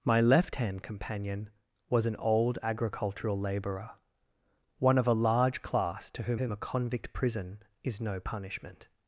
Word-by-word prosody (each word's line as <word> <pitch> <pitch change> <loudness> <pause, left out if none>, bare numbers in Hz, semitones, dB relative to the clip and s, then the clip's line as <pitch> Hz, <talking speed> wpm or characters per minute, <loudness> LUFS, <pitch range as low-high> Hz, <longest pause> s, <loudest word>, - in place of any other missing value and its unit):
My 115 -1 +5
left 130 +9 +6
hand 100 -8 -2
companion 100 0 -6 0.4
was 115 -2 +3
an 110 - -1
old 115 +3 +2
agricultural 110 -2 -2
labourer, 100 -1 -4 0.8
one 130 0 +6
of 125 -1 +4
a 115 -2 +5
large 120 +3 +4
class - - -1
to - - -6
whom 120 0 -1
whom 125 -1 -1
a 105 - -4
convict 125 +1 -3
prison 105 -5 -2 0.2
is 120 -5 -3
no 100 -4 -3
punishment. 95 0 -8
110 Hz, 150 wpm, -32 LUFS, 100-120 Hz, 0.8 s, left